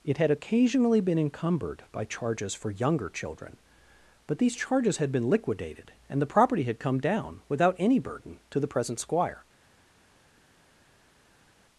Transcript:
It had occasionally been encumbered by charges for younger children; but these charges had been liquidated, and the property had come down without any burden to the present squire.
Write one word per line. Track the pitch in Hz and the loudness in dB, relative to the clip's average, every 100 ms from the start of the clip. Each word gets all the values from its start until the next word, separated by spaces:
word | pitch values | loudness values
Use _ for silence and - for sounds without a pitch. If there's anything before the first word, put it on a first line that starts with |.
It | - 135 | -4 0
had | 156 | 2
occasionally | 147 - 226 247 269 233 220 | 2 2 4 4 4 4 4
been | 185 165 | 4 2
encumbered | 151 - 165 170 85 71 - | 0 -2 -2 0 -2 -8 -10
by | 113 | -8
charges | 110 - 117 110 98 | -8 -4 -4 -2 -4
for | - 110 | -6 -6
younger | 98 127 160 87 | 0 0 0 -2
children; | - 82 80 - - _ _ _ - _ _ | -8 -10 -10 -16 -20 _ _ _ -20 _ _
but | - 151 | -8 0
these | 247 | 0
charges | - - 262 226 - | 0 0 2 2 0
had | 143 | 0
been | 131 117 | 0 2
liquidated, | 220 - 98 82 76 - - _ | 2 0 -6 -6 -12 -20 -20 _
and | 135 | -4
the | 151 | 2
property | 208 247 220 | 4 4 2
had | 120 113 | -2 -4
come | 139 131 | -2 0
down | 147 208 - - _ | 0 -2 -6 -14 _
without | 143 175 185 | 2 2 2
any | 196 262 | 2 2
burden | - - - 85 _ | 0 -12 -14 -18 _
to | 143 | -4
the | 143 | -2
present | 127 120 117 | -2 -4 -6
squire. | - 160 147 - _ _ _ _ _ _ _ _ _ _ _ _ _ _ _ _ _ _ _ _ _ _ _ | -4 -2 -2 -6 _ _ _ _ _ _ _ _ _ _ _ _ _ _ _ _ _ _ _ _ _ _ _